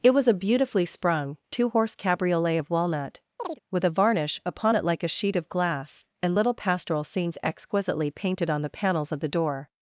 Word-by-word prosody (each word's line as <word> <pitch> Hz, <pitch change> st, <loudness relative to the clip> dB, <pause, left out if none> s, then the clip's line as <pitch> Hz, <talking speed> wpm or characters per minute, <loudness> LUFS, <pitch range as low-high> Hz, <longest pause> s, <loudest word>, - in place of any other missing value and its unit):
It 250 Hz, +2 st, +8 dB
was 280 Hz, -2 st, +4 dB
a 235 Hz, -, +8 dB
beautifully 210 Hz, 0 st, +2 dB
sprung 155 Hz, -5 st, -1 dB
two 240 Hz, 0 st, +2 dB
horse 225 Hz, -1 st, +2 dB
cabriolet 175 Hz, -3 st, +1 dB
of 160 Hz, -1 st, -3 dB
walnut, 165 Hz, -4 st, -1 dB, 0.5 s
with 185 Hz, 0 st, 0 dB
a -, -, +6 dB
varnish 175 Hz, -4 st, +2 dB
upon 220 Hz, +5 st, +1 dB
it 215 Hz, -, +2 dB
like 170 Hz, 0 st, 0 dB
a 170 Hz, -, +1 dB
sheet 200 Hz, -2 st, +1 dB
of 170 Hz, -3 st, -1 dB
glass 170 Hz, -6 st, -2 dB, 0.2 s
and 175 Hz, 0 st, +2 dB
little 220 Hz, +5 st, +3 dB
pastoral 180 Hz, -7 st, -1 dB
scenes 170 Hz, +1 st, -3 dB
exquisitely 170 Hz, -3 st, -1 dB
painted 185 Hz, +1 st, -2 dB
on 150 Hz, -1 st, 0 dB
the 150 Hz, -, -4 dB
panels 170 Hz, -7 st, -1 dB
of 150 Hz, -, -3 dB
the 155 Hz, -, -2 dB
door. 145 Hz, -3 st, -2 dB
175 Hz, 195 wpm, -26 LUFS, 160-200 Hz, 0.5 s, It